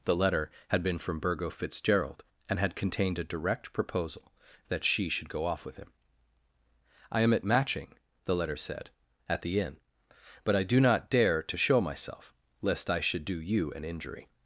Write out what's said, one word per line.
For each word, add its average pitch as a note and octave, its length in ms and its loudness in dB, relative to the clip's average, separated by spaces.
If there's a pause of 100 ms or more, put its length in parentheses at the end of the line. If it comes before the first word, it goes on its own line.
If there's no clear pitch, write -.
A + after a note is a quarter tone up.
The F2+ 100 2
letter F2 360 2 (180)
had F#2 120 2
been F2 160 0
from E2 220 -4
Burgo E2+ 300 -2
Fitzgerald, E2+ 720 0 (260)
and F#2 100 0
had F#2+ 160 0
contained F#2 440 0
a E2+ 40 -4
direct F2 480 -4
proposal - 600 -4 (360)
that F2 160 -4
she F#2 260 0
should - 200 -6
go D#2+ 160 -4
off E2+ 200 -4
with D2 120 -12
him. - 160 -18 (1200)
"I G#2+ 100 2
am A2+ 120 6
at - 100 2
Matching," A2+ 500 0 (320)
the F2+ 100 2
letter D#2 220 -2
said, - 320 -6 (400)
"at E2+ 120 0
the F2+ 180 0
Inn; E2 180 -4 (680)
but G#2 120 2
I F#2+ 80 4
do A2 160 4
not B2 300 4
dare F#2+ 340 4
to - 140 -8
show B2+ 240 4
myself, - 520 -6 (280)
lest F#2+ 280 0
I F2 100 0
should E2 260 -2
do F2 140 -4
you E2+ 340 0
an D#2 120 -8
injury. D#2+ 420 -8 (180)